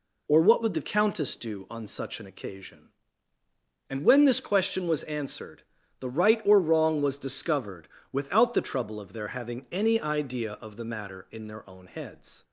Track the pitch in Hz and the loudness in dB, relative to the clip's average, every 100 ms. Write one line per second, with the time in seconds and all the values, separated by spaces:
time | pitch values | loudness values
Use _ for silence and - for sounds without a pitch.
0 | _ _ - 156 175 233 226 - - 208 | _ _ 2 6 6 4 2 -2 -2 2
1 | 214 - 139 - 117 101 - 117 110 - | 2 0 -6 -4 -6 -8 -8 -8 -6 -4
2 | 113 - 98 - 120 98 92 80 76 _ | -4 -8 -12 -10 -10 -10 -14 -18 _ _
3 | _ _ _ _ _ _ _ _ _ 135 | _ _ _ _ _ _ _ _ _ 2
4 | 170 285 285 - - 202 170 185 175 156 | 4 6 6 4 2 0 0 -4 0 -2
5 | - 151 139 - 90 78 _ _ _ _ | -2 -6 -4 -8 -10 -14 _ _ _ _
6 | 127 131 202 233 202 208 156 160 160 156 | -6 2 4 4 6 4 6 4 4 2
7 | 143 135 135 - - 147 104 87 - - | 0 -2 -4 -2 0 -2 -2 -12 -16 -20
8 | _ 135 139 196 240 202 - 131 107 107 | _ -6 0 2 2 0 -2 -4 -4 -8
9 | 95 107 107 127 117 120 135 180 226 226 | -8 -8 -6 -6 -6 -8 -6 0 2 2
10 | 156 151 139 127 110 104 113 104 117 113 | 0 -2 -2 -4 -4 -6 -10 -8 -6 -6
11 | 101 95 - 110 107 107 - 92 92 165 | -8 -12 -12 -10 -10 -10 -12 -16 -12 -10
12 | 123 78 - - _ | -10 -12 -14 -14 _